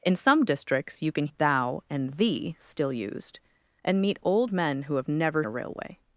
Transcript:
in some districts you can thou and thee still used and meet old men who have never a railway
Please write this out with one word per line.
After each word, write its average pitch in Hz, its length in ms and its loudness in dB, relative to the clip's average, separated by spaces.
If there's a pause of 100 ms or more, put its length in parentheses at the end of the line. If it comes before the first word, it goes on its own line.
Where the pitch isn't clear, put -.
in 185 120 4
some 277 300 6
districts - 580 -2
you 156 80 0
can 147 160 -2 (100)
thou 135 520 2
and 139 280 -4
thee 170 420 0
still 139 320 -4
used - 480 -8 (420)
and 190 200 2
meet 202 200 0
old 214 300 2
men 151 340 0
who 143 120 -2
have 131 120 -2
never 156 360 0
a 107 60 -4
railway - 480 -10 (200)